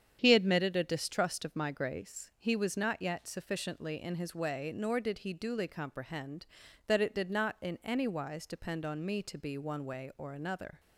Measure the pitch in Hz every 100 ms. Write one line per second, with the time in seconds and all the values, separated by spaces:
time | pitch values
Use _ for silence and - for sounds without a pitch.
0 | _ - 247 233 190 180 190 180 160 165
1 | - - 180 - 156 160 147 135 131 85
2 | 196 - - _ 226 226 202 202 214 -
3 | 180 175 - - - 196 - - 160 156
4 | 170 170 175 165 160 135 147 175 214 240
5 | 220 196 196 170 226 240 175 - 143 -
6 | 131 160 135 151 - - - - - 214
7 | 208 202 185 208 214 - 180 170 - 247
8 | 254 160 139 156 - 165 - 165 156 151
9 | 175 208 - 151 147 139 151 147 135 131
10 | 135 - 147 143 165 185 - - _